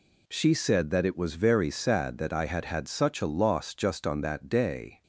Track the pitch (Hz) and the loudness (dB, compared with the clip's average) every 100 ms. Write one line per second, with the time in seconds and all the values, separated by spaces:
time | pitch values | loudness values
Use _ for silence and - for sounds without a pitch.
0 | _ _ _ - 156 160 - 98 76 90 | _ _ _ 2 4 4 4 2 4 2
1 | 92 82 85 80 110 113 78 - - 104 | 2 0 -4 2 4 4 2 -2 0 0
2 | 67 60 78 80 76 87 - 82 73 - | 0 -4 -4 -2 -2 -4 -4 -6 -6 0
3 | 147 - 87 78 107 82 - - 101 87 | 0 0 -2 2 2 2 -4 -2 -2 -2
4 | - 73 76 73 69 117 110 65 53 - | -4 -2 -2 -6 -2 0 0 -4 -10 -16